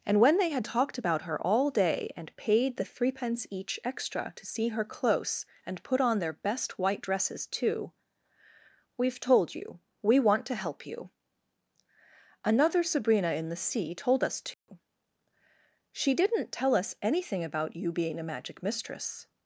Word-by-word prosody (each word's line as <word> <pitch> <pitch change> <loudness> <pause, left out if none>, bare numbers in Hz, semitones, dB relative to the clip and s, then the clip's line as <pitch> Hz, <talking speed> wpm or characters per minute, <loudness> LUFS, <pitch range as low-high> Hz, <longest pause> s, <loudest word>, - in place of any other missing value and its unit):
And 205 0 +4
when 275 - +8
they 380 -4 +3
had 260 -8 -2
talked 255 +4 0
about 170 -10 0
her 165 -4 -3
all 230 - +3
day 195 - +1
and 165 -3 -12
paid 240 +4 +2
the - - -1
threepence 245 -2 -2
each 195 -1 -5
extra 250 +2 -4
to - - -15
see 230 0 -1
her 220 -1 -1
close, 215 - 0 0.2
and 185 -1 -7
put 260 0 +1
on 235 -4 +3
their 160 -3 -2
best 205 - -3
white 195 +2 +1
dresses 190 0 -1
too. - - -2 1.1
"We've 250 0 0
told 245 - +4
you, - - -10 0.2
we 230 +6 +6
want 215 -4 +4
to 255 - -2
help - - -6
you. - - -10 1.3
Another 300 +11 +4
Sabrina 225 - +2
in 160 +1 -3
the 170 - -4
sea 175 -2 -2
told 260 +5 +2
us - - -1
to. - - -12 1.1
She 275 -2 +1
didn't 410 - +2
tell 265 0 +1
us 180 - +1
anything 215 - 0
about 155 0 -3
you 170 0 -2
being 165 -1 -2
a - - -5
magic 160 +2 -8
mistress. 225 +4 -4
220 Hz, 165 wpm, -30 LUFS, 185-260 Hz, 1.3 s, when